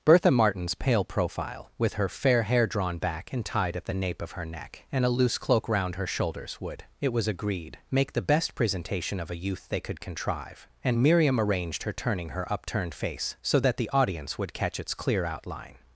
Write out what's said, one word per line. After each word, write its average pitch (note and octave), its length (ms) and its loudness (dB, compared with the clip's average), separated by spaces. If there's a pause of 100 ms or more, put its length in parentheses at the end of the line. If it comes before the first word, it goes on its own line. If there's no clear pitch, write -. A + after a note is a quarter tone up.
Bertha F3 280 8
Martin's A#2 420 4
pale A2+ 320 2
profile, F#2+ 720 -4
with A2+ 160 2
her G2+ 160 0
fair B2 320 2
hair A#2 240 4
drawn F#2 320 -2
back E2 340 -4
and B2 140 -4
tied F#2 320 0
at F2 80 -6
the F2+ 80 -2
nape F#2 260 -2
of E2 120 -6
her E2+ 160 -8
neck - 440 -12
and C3 140 2
a B2 40 2
loose B2 280 2
cloak A#2 320 2
round F#2+ 240 0
her F#2+ 140 -4
shoulders - 520 -4
would, E2 260 -8 (140)
it C3 140 0
was A2 140 0
agreed, F#2 500 -4 (140)
make C3+ 220 0
the A#2+ 80 0
best D3 340 0
presentation F#2+ 640 -2
of E2 100 -6
a F2 80 -6
youth F#2 320 -4
they G2 100 -2
could F2 220 -6
contrive, E2 680 -6 (160)
and A#2+ 200 2
Miriam D3 360 4
arranged F#2 440 0
her, G#2 100 -4
turning F#2 360 -2
her F2 220 -4
upturned F#2+ 440 -4
face - 480 -4
so - 160 2
that B2+ 180 2
the A#2 160 -2
audience G2 460 0
would G2 160 -4
catch - 240 -2
its - 160 -6
clear G2+ 280 0
outline. E2 520 -8 (200)